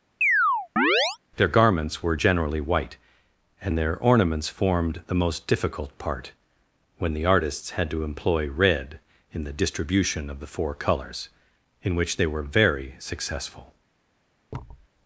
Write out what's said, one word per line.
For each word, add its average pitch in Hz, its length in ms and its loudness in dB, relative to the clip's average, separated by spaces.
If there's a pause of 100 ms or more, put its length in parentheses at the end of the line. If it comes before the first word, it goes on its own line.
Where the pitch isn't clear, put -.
(1400)
Their 95 120 4
garments 90 520 4
were 82 160 0
generally 80 460 2
white, 78 380 -2 (640)
and 82 160 -2
their 80 180 0
ornaments 90 540 2
formed 87 560 0
the - 80 -4
most 85 320 0
difficult 78 520 -2
part, 71 340 -6 (680)
when 82 160 0
the 78 100 -2
artists 82 460 2
had 85 220 -2
to 80 120 -2
employ 78 460 -2
red 69 500 2 (320)
in 80 120 -6
the 71 80 -8
distribution 87 760 0
of 69 120 -10
the 76 60 -10
four 76 280 -4
colours, - 560 -4 (520)
in 90 140 -2
which 85 220 -2
they 92 80 2
were 78 160 -4
very 71 560 2
successful. - 760 -10 (1300)